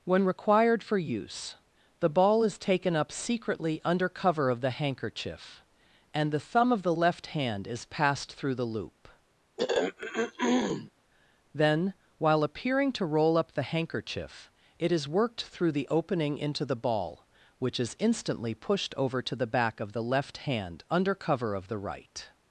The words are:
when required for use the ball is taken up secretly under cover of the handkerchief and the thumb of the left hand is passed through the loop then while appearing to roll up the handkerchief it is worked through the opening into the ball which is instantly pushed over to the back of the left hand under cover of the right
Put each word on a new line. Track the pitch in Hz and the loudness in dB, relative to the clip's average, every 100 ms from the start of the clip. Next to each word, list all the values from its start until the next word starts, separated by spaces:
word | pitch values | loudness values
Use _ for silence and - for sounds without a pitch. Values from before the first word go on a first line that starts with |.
when | - 185 | 2 4
required | 190 180 - 208 233 233 | 4 0 4 6 6 2
for | - 208 | 0 -2
use | 147 110 - - - - _ _ _ _ | 0 -4 -4 -12 -12 -16 _ _ _ _
the | 170 | 2
ball | 151 190 220 | 4 6 6
is | 220 - | 2 0
taken | - 180 185 | 0 2 2
up | 160 147 | 0 0
secretly | - - 233 - 185 160 156 | -4 -2 -2 -2 -2 -2 -2
under | 156 180 185 | 0 0 0
cover | - 185 156 131 | 2 0 2 0
of | 120 | 2
the | 131 | -2
handkerchief | 120 147 127 113 - 95 78 - - _ _ _ _ _ | 0 -2 -2 -6 -6 -8 -10 -16 -20 _ _ _ _ _
and | 151 151 | -2 0
the | 147 | -2
thumb | - 233 240 | 0 2 4
of | 233 | 2
the | 180 | 2
left | 165 170 170 - | 2 2 2 -6
hand | 156 127 101 95 | -2 0 -2 -4
is | 120 | -8
passed | - - 147 139 - | -8 0 2 2 -6
through | - 143 | -6 -4
the | 123 | -2
loop | 120 110 85 _ - _ _ _ _ - - - - - - - 233 - 247 247 214 - 120 _ _ _ _ _ _ | -2 -4 -6 _ -20 _ _ _ _ -6 0 0 -2 -6 -6 -4 -4 0 2 2 2 -4 -8 _ _ _ _ _ _
then | 139 151 156 190 - _ _ | 0 2 4 0 -6 _ _
while | 156 156 | 2 4
appearing | 147 - 254 269 277 | 2 -2 -2 0 0
to | - 175 | -2 0
roll | 151 156 165 | 4 4 4
up | 160 | 0
the | - | -4
handkerchief | 127 165 165 120 - 95 76 - - _ _ _ | -2 -2 -2 -6 -6 -8 -8 -14 -20 _ _ _
it | 175 | 0
is | 170 139 | 0 0
worked | 170 233 - | 0 0 -2
through | - - 170 | -14 0 0
the | 147 - | 0 0
opening | 156 165 180 147 147 | -2 0 -2 0 -2
into | 147 139 | -4 -4
the | 139 123 | -4 -2
ball | 127 107 85 - _ _ _ _ | 0 0 -2 -8 _ _ _ _
which | 123 - | -4 -2
is | 117 - | -4 0
instantly | 214 226 - 127 117 | 0 0 -2 -4 -4
pushed | 110 - 202 - | -6 -2 -2 -2
over | - 135 127 | -2 -2 -2
to | - 120 | -4 -4
the | 120 | 0
back | 123 113 - | 2 0 -2
of | 107 | -6
the | 117 | -4
left | 117 135 135 - | 0 0 -2 -8
hand | - 120 90 82 - | -4 -4 -4 -10 -2
under | 170 190 | 0 0
cover | 190 - 135 117 | -2 -2 -2 0
of | 98 92 | -4 -4
the | 107 | -6
right | 98 139 - - - _ _ | -6 -8 -12 -18 -18 _ _